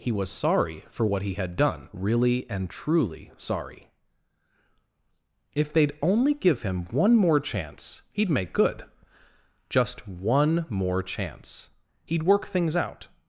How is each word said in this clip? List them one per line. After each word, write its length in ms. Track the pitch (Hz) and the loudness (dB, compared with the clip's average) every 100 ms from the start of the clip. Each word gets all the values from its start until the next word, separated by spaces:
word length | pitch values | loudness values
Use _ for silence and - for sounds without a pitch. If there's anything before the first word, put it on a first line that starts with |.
He 100 | 127 | -2
was 200 | 107 95 | 0 0
sorry 520 | - 151 185 85 78 - | 0 0 0 0 -6 -14
for 180 | - | -2
what 160 | 107 98 | 0 0
he 140 | 98 | -2
had 200 | 92 92 | -4 -4
done, 320 | 87 143 76 69 | 0 0 0 -12
really 560 | 95 98 120 123 123 - | -4 0 2 2 0 -2
and 220 | 98 92 | -4 -4
truly 600 | - - 165 104 73 73 - | -6 0 2 0 -4 -16 -12
sorry. 540 | - 92 67 - - _ _ _ _ _ _ _ _ _ _ _ _ _ _ _ _ | -4 -4 -4 -14 -20 _ _ _ _ _ _ _ _ _ _ _ _ _ _ _ _
If 180 | 147 151 | -4 0
they'd 240 | 160 147 - | 2 2 2
only 320 | 160 214 277 | 0 2 2
give 300 | 294 185 131 | 2 2 2
him 240 | 104 92 87 | 0 -4 -2
one 320 | 123 202 233 | 0 4 4
more 240 | 180 147 | 6 2
chance, 600 | - 101 78 - - - _ | 0 -4 -6 -8 -8 -8 _
he'd 160 | - 202 | -4 0
make 240 | 123 92 | 0 0
good. 320 | - 160 - - _ _ _ - _ _ _ _ | 2 2 0 -16 _ _ _ -20 _ _ _ _
Just 400 | 131 120 - 104 | 0 0 -4 -10
one 580 | 90 98 135 151 165 156 | -4 2 4 4 2 -2
more 340 | 98 92 92 | -2 0 0
chance. 680 | 92 - 90 57 - - - _ _ _ - | -2 -6 -6 -8 -10 -10 -14 _ _ _ -4
He'd 180 | 165 | -2
work 240 | 160 202 - | 2 2 2
things 300 | 180 170 160 | -2 0 -2
out. 320 | 113 - - _ | -4 -8 -20 _